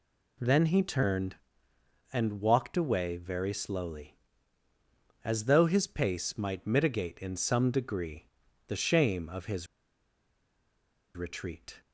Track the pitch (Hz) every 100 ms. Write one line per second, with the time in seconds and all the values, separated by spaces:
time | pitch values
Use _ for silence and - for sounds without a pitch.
0 | _ _ _ _ 120 143 160 190 190 131
1 | 101 95 95 - _ _ _ _ _ _
2 | _ 127 113 101 104 123 - 180 156 98
3 | 87 87 90 90 95 101 - 95 87 76
4 | 73 _ _ _ _ _ _ _ _ _
5 | _ _ 117 110 107 151 170 196 - -
6 | 113 87 - - 101 95 - 123 151 113
7 | 87 - 95 92 - 120 127 131 123 98
8 | 85 76 _ _ _ _ _ 101 - 165
9 | 131 90 80 92 98 95 85 _ _ _
10 | _ _ _ _ _ _ _ _ _ _
11 | _ 85 87 - 92 80 - - _